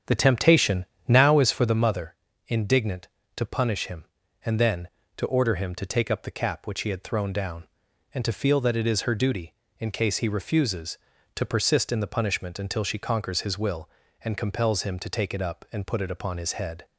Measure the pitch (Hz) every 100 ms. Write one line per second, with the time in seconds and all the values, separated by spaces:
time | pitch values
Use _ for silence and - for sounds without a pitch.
0 | - 120 139 123 - 165 - 92 - _
1 | - 123 143 151 131 - 117 113 117 101
2 | 80 _ _ _ _ 113 101 131 107 90
3 | - _ _ - 113 - 120 101 - 85
4 | - _ _ _ 117 110 117 90 85 _
5 | _ - - 127 117 90 95 90 95 120
6 | 117 - - - 110 - - 98 107 92
7 | - 110 101 98 95 82 - _ _ _
8 | _ 131 120 - 139 143 123 113 113 107
9 | - 107 131 107 85 _ _ _ 113 -
10 | 110 - 113 101 - 160 127 92 82 -
11 | _ _ _ - 120 113 - 139 - 113
12 | 104 - 107 - 90 90 98 110 104 107
13 | - 113 95 92 104 92 107 82 80 _
14 | _ _ 113 104 104 - 117 104 101 90
15 | 90 - 101 95 90 - - 107 95 107
16 | 92 90 98 87 85 - 90 82 -